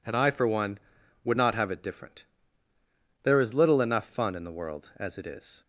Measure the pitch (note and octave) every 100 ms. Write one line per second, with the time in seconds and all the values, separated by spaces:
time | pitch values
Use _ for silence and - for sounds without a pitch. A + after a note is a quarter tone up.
0 | - A#2 C#3 - A#2+ A2 G#2 G2+ _ _
1 | _ _ B2 A#2+ A#2+ A2+ G#2 F2+ F#2+ -
2 | C#2 - - _ _ _ _ _ _ _
3 | _ _ C3+ C#3 A#2 C3 D#3+ C#3+ A#2 A2+
4 | - - A2 F2+ E2+ E2 D#2+ D2+ - -
5 | G2 G2 F2 C#2 - -